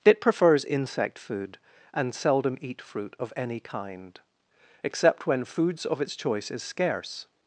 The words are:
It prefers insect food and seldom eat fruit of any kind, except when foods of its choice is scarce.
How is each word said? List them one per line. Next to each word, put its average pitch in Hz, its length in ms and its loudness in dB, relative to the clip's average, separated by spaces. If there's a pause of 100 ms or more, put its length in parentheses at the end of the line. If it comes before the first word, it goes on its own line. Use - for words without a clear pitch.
It 208 160 8
prefers 165 420 6
insect 135 540 -2
food 98 400 -8 (360)
and 127 200 -2
seldom 135 480 0
eat 131 200 -10
fruit - 360 -10
of 120 180 -6
any 120 240 -6
kind, 95 600 -12 (640)
except - 420 2
when 131 180 2
foods 165 420 -2
of 143 160 -2
its - 140 -4
choice 104 360 -2
is 120 120 -8
scarce. - 640 -4 (200)